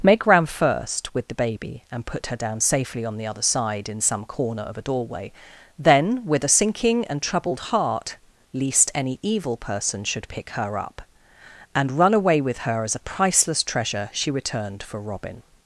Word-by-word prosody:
Meg 210 +3 +6
ran 175 -6 +7
first - - -2
with - - -4
the - - -10
baby, 115 -4 -5
and 120 -1 -9
put - - -7
her 120 - -5
down 110 -2 -6
safely 125 -2 +1
on 110 -2 -7
the 110 0 -7
other 105 -1 -8
side 105 -6 +1
in 110 0 -9
some 110 -1 +2
corner 115 -4 -5
of 110 - -11
a - - -8
doorway; 125 -2 -6 0.5
then 210 - +4
with 150 -4 0
a 145 - -1
sinking 230 - +4
and 145 0 -6
troubled 175 -3 -2
heart, - - -2 0.4
least 135 0 +5
any 130 -2 -3
evil 205 - -3
person 100 -2 -4
should - - -4
pick - - -12
her - - -5
up, - - -8 0.7
and 140 +2 0
run 185 +5 +6
away 180 -8 +4
with 125 -3 -4
her 115 -1 -2
as 110 - -1
a - - -12
priceless 180 -5 +4
treasure, 105 -3 -3
she 155 - -1
returned 105 -7 -5
for 110 - -10
Robin. 105 -2 -11
130 Hz, 190 wpm, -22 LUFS, 110-165 Hz, 0.7 s, ran